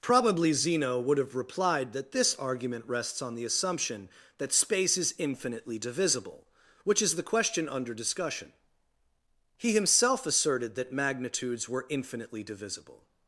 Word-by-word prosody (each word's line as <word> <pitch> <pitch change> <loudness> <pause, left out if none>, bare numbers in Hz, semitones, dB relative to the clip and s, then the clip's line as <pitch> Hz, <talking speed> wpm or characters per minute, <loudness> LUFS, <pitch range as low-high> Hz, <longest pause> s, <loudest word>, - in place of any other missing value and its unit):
Probably 215 -10 +4
Zeno 145 -4 +1
would 140 +3 +1
have 135 -1 -3
replied 140 0 -1
that 135 0 -8
this 250 0 +4
argument 125 - -5
rests 120 0 -4
on 125 -3 -7
the 120 0 -7
assumption 125 - -1 0.3
that - - -6
space 185 0 +5
is 175 -3 +1
infinitely 125 -6 -6
divisible, 190 - -1 0.4
which 210 +1 +4
is 205 -6 +3
the 175 - -4
question 225 -8 0
under 130 -3 -6
discussion; 115 0 -4 1.0
he 235 -1 0
himself 240 +4 +5
asserted 130 -6 +2
that 130 0 -6
magnitudes 125 -3 -3
were 130 +2 -5
infinitely 125 -6 -7
divisible. 105 -2 -11
135 Hz, 140 wpm, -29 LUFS, 120-180 Hz, 1.0 s, space